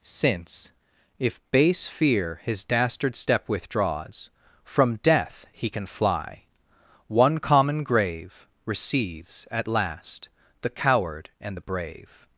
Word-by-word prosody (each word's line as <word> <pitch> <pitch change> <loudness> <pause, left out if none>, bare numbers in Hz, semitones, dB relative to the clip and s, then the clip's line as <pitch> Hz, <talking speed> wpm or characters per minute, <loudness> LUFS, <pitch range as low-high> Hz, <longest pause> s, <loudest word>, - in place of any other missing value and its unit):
Since, 85 -1 +1 0.5
if - - -2
base 155 +7 +5
fear 100 - 0
his 110 -4 -2
dastard 120 +3 0
step - - +1
withdraws, - - -4 0.3
From 130 -5 +2
death 160 -1 +2
he 115 - -5
can 105 -2 -7
fly: - - -3 0.6
One 125 +8 +4
common 145 0 +3
grave 100 - -2 0.2
Receives, 90 - +1
at 115 -1 -3
last, 105 -8 -2 0.3
the - - -2
coward - - 0
and 100 -3 -9
the 90 - -11
brave.'" 90 -3 -9
115 Hz, 115 wpm, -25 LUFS, 95-135 Hz, 0.6 s, base